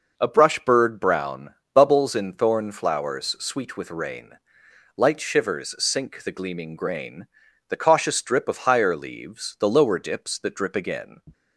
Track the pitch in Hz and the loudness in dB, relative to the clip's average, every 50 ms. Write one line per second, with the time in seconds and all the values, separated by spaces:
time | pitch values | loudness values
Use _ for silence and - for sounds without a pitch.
0 | _ _ _ _ 120 123 - - 151 156 - - _ - 123 120 117 117 113 98 | _ _ _ _ -2 2 6 6 6 6 4 -2 _ 4 4 6 4 2 0 0
1 | - 92 87 78 71 69 67 65 69 73 _ _ _ _ _ 135 143 139 147 143 | 0 2 2 2 0 -6 -8 -10 -14 -20 _ _ _ _ _ 6 6 8 6 2
2 | 139 123 - 113 98 95 90 - 120 113 113 110 107 104 104 - - 87 78 73 | 2 0 -4 -4 -4 -6 -4 0 2 2 2 0 -2 -6 -10 -4 -2 -2 -2 0
3 | 73 71 67 67 - - - _ - - - 139 123 - - 101 87 - 85 82 | -4 -6 -8 -6 -8 -8 -8 _ -10 -8 -8 -8 -10 -8 -10 -10 -10 -8 -8 -8
4 | 78 69 64 60 57 - - _ _ _ _ _ _ _ _ _ _ _ _ - | -6 -8 -8 -12 -16 -20 -20 _ _ _ _ _ _ _ _ _ _ _ _ 0
5 | 117 147 160 151 - - - 151 - 104 85 71 64 - - - - - - 139 | 2 2 2 -2 -8 -2 -2 0 0 0 -6 -6 -8 -12 -8 -4 -4 -2 -2 -4
6 | 135 - - - - - 87 - 95 92 90 85 82 80 80 80 92 90 90 76 | -6 -8 -14 -10 -10 -10 -8 -6 -8 -8 -8 -8 -10 -12 -10 -6 -6 -6 -6 -6
7 | 65 58 62 82 110 _ _ _ _ _ _ _ _ _ - - - 160 160 147 | -8 -12 -16 -18 -20 _ _ _ _ _ _ _ _ _ -8 0 4 4 4 4
8 | - 156 - - - - 117 147 - - - - - 127 127 120 107 92 85 76 | 4 -2 -4 -4 -2 0 -2 0 0 -2 -8 -2 2 2 4 4 4 2 0 -2
9 | 67 65 60 58 60 82 107 - - - - _ 107 104 110 147 151 113 95 82 | -6 -12 -14 -14 -14 -16 -16 -14 -14 -14 -6 _ -2 2 4 4 4 4 2 -2
10 | - - 92 - _ - - - - 101 - - 98 92 - 104 87 95 78 60 | -2 -6 -8 -8 _ -10 -12 -6 -6 -8 -4 -4 -6 -4 -4 -6 -4 -4 -8 -8
11 | 50 50 - - _ - - _ _ _ _ | -10 -14 -20 -20 _ -20 -20 _ _ _ _